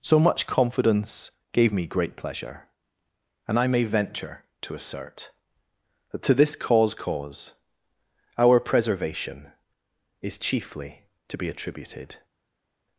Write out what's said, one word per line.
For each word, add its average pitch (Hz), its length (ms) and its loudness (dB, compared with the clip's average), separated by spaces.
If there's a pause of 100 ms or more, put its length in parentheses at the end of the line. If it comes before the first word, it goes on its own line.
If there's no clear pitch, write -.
So 156 160 4
much - 280 4
confidence 113 800 0 (240)
gave 117 180 4
me 92 140 -2
great 85 300 -2
pleasure - 520 -10 (800)
and 110 120 0
I 123 80 0
may 123 180 2
venture 104 600 -2 (180)
to - 120 -10
assert - 580 -6 (800)
that - 100 -8
to 131 120 2
this 147 220 6
cause 110 380 2
cause 73 600 -8 (840)
our 123 240 6
preservation 82 880 -2 (720)
is 101 160 -2
chiefly - 640 -4 (260)
to - 80 -6
be 87 140 -4
attributed. - 720 -10 (800)